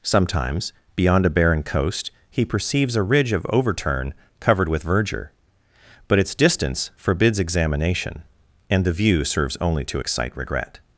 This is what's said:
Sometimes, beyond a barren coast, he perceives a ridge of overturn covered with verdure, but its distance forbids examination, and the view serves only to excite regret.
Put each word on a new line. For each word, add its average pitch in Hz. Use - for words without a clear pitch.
Sometimes, 85
beyond 92
a 87
barren 82
coast, -
he 120
perceives 120
a 107
ridge 120
of 87
overturn 78
covered 95
with 78
verdure, 95
but 98
its 95
distance 104
forbids 101
examination, 82
and 95
the 90
view 92
serves 69
only 80
to -
excite 62
regret. 65